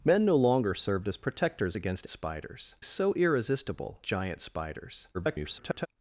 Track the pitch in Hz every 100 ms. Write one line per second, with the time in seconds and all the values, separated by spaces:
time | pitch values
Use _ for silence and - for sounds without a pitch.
0 | 151 196 208 156 123 131 104 90 - 98
1 | 101 - - - 165 - 92 98 92 95
2 | - - 80 78 - - - - - -
3 | 196 - 175 135 113 135 - 92 - -
4 | - 98 92 80 - 78 78 76 - -
5 | - 92 87 76 76 - - - - _